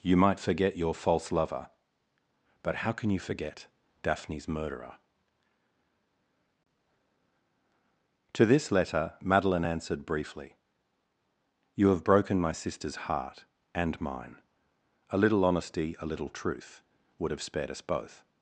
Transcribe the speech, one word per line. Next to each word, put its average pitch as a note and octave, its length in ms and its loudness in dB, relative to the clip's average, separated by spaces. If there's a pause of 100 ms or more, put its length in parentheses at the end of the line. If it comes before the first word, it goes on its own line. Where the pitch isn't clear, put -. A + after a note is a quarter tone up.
You F2+ 160 4
might F#2+ 220 4
forget F#2 360 0
your E2 200 -2
false - 360 0
lover, D2+ 380 -2 (920)
but E2 140 -4
how A2 140 -2
can A2 200 -4
you F#2+ 80 0
forget E2 480 -10 (340)
Daphne's D#2 460 -4
murderer?' C#2+ 480 -6 (3500)
To A#2 120 8
this C#3 260 4
letter E2+ 500 0
Madeline F#2 440 4
answered E2 420 -4
briefly:' D2+ 500 -6 (1160)
You G2+ 140 6
have F2 160 4
broken G2 360 4
my E2 120 0
sister's - 440 -8 (120)
heart C#2 360 -6 (300)
and E2+ 260 -2
mine. B1+ 400 -8 (720)
A G2 80 0
little G#2 260 4
honesty, E2+ 560 0
a D#2+ 60 -8
little D2+ 240 -6
truth, - 520 -8 (360)
would D#2 140 -4
have D2 100 -6
spared C#2+ 300 -6
us - 100 -10
both. - 420 -6 (180)